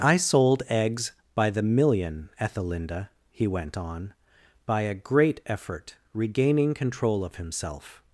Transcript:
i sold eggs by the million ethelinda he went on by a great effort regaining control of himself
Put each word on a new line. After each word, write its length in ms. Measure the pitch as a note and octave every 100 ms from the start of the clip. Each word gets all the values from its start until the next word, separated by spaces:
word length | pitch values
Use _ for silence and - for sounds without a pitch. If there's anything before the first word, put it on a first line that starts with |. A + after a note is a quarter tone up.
i 140 | C#3 F3
sold 460 | - C#3+ B2+ C3 -
eggs 440 | A2+ A2 A#2 A#2 _ _
by 160 | - G#2+
the 100 | G2+
million 680 | G#2+ A#2 D3+ G#2 E2+ D#2 D#2 -
ethelinda 680 | G#2+ - F2+ E2+ E2 E2+ G2+ _ _
he 140 | -
went 320 | G#2+ F#2 D#2 G2
on 360 | E2+ E2+ G2+ _ _ _ _ _
by 160 | - G#2+
a 140 | G#2
great 460 | G2 - C3+ D#3 -
effort 500 | - G#2 - E2 - - _
regaining 600 | G#2+ A2 G#2+ C3+ D3 D3
control 520 | D3 B2+ A#2+ A#2 G#2
of 120 | F2+ -
himself 640 | E2+ - F2 D2 - - _